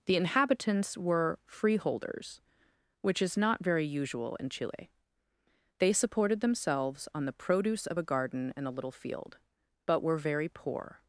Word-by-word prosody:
The 185 Hz, -, +5 dB
inhabitants 210 Hz, +1 st, +3 dB
were 170 Hz, -3 st, +1 dB
freeholders, 220 Hz, -, -1 dB, 0.6 s
which 190 Hz, -1 st, +1 dB
is 185 Hz, -1 st, +1 dB
not 215 Hz, -1 st, +3 dB
very 170 Hz, -4 st, +3 dB
usual 140 Hz, -5 st, -4 dB
in 130 Hz, -, -6 dB
Chile. -, -, -7 dB, 0.9 s
They 185 Hz, +2 st, +5 dB
supported 215 Hz, -1 st, +3 dB
themselves 145 Hz, -, 0 dB
on 150 Hz, -2 st, -3 dB
the 135 Hz, -, -4 dB
produce 200 Hz, +4 st, +1 dB
of 170 Hz, -, -3 dB
a 175 Hz, -, +1 dB
garden 130 Hz, -2 st, -2 dB
and 140 Hz, -1 st, -5 dB
a -, -, -4 dB
little 130 Hz, 0 st, -6 dB
field, -, -, -10 dB, 0.5 s
but 165 Hz, -1 st, +3 dB
were 160 Hz, 0 st, +2 dB
very 155 Hz, +1 st, 0 dB
poor. -, -, -8 dB
170 Hz, 150 wpm, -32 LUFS, 140-210 Hz, 0.9 s, The